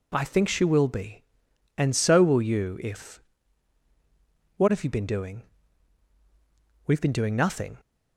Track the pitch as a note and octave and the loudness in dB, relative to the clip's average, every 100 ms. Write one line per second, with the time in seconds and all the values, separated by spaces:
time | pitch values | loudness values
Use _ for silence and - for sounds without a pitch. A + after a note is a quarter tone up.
0 | _ C#3 C#3 F#3+ G3+ - F3+ D3+ C#3 A2 | _ -6 0 0 0 0 2 4 2 -2
1 | G2+ G#2 _ _ _ _ _ - C#3 B2+ | -10 -16 _ _ _ _ _ -2 -2 0
2 | - E3+ F3 C3 A2 A2 F#2+ F#2 A2 G#2 | 4 6 6 4 2 -2 -2 -6 -10 -10
3 | - - _ _ _ _ _ _ _ _ | -16 -20 _ _ _ _ _ _ _ _
4 | _ _ _ _ _ _ G3 G3+ C#3 A#2 | _ _ _ _ _ _ 0 2 -2 -4
5 | G2 G#2 F#2 G#2 - _ _ _ _ _ | -4 -6 -6 -14 -20 _ _ _ _ _
6 | _ _ _ _ _ _ _ _ - D3 | _ _ _ _ _ _ _ _ -2 0
7 | D3+ B2 A2 A2 F3 - G2+ A2 _ _ | 0 -2 -2 0 -2 -2 -12 -12 _ _
8 | _ | _